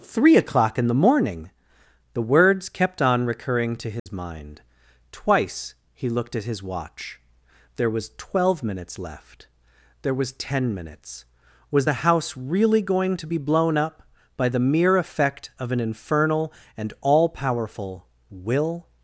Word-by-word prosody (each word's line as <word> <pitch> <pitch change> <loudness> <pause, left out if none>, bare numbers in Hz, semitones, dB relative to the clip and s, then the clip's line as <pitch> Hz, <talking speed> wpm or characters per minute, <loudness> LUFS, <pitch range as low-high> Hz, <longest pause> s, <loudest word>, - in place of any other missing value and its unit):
Three 320 +1 +6
o'clock 115 -7 +3
in 120 -1 +2
the 120 - +1
morning!... 125 - +3 0.6
The - - -2
words 180 +10 +5
kept 185 -2 -1
on 125 -2 +3
recurring 120 0 -2
to 115 - -7
his 115 +1 -10
mind. 80 -5 -11 0.5
Twice - - 0 0.2
he 125 - -5
looked 120 +1 -4
at 115 - -3
his 110 -3 -6
watch. 90 -9 -9 0.5
There 115 - 0
was 110 -1 -4
twelve 185 -6 0
minutes 90 -5 -7
left. 80 -6 -14 0.6
There 135 - -1
was 130 -1 -2
ten 130 -3 -3
minutes. 75 -8 -12 0.4
Was 140 -2 +2
the 150 +2 -1
house 170 -5 +2
really 205 +12 +2
going 190 -1 0
to 155 - -10
be 165 +1 -3
blown 160 +2 +2
up, 155 +1 -3 0.3
by 125 -1 +1
the 125 0 -1
mere 165 +9 +4
effect 145 -6 -1
of 130 -1 -6
an 125 -1 0
infernal 155 +8 0 0.2
and 110 -1 -6
all 155 +4 +5
powerful 110 - -5 0.2
will? 145 - -3
130 Hz, 150 wpm, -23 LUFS, 110-160 Hz, 0.6 s, Three